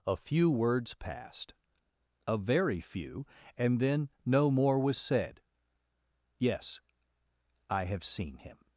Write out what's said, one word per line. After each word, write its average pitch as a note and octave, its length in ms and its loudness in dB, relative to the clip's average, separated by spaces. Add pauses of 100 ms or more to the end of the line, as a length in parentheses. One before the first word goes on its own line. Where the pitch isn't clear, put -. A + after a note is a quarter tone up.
A G2 80 0
few E3 340 2
words A#2+ 460 0
passed - 580 -12 (720)
a A2+ 120 0
very A#2+ 420 0
few, D#2+ 460 -8 (320)
and B2 220 2
then C#3+ 280 2 (160)
no C#3 280 4
more C3+ 260 4
was C3+ 200 0
said. - 440 -2 (960)
"Yes; - 420 -2 (920)
I F#2+ 160 0
have F2+ 180 -4
seen D2 340 -6
him. - 200 -18 (180)